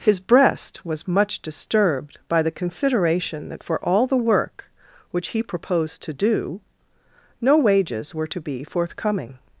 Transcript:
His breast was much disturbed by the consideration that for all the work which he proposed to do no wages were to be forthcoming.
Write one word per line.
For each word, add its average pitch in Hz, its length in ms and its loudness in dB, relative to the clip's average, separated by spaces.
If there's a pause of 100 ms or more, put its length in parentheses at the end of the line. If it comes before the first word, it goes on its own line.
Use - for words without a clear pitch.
His 208 180 2
breast - 640 2
was 156 240 -6
much 196 360 0
disturbed 151 720 0 (100)
by 165 140 2
the 160 80 2
consideration 175 1000 -2
that 147 120 -10
for - 240 -4
all 202 220 2
the 262 100 2
work 226 480 0 (460)
which 175 160 -4
he 226 160 -2
proposed 165 580 -2
to 156 120 -8
do 165 460 0 (800)
no 262 160 4
wages 196 600 2
were 156 100 -2
to 160 160 -8
be 135 220 -6
forthcoming. 170 720 -4 (240)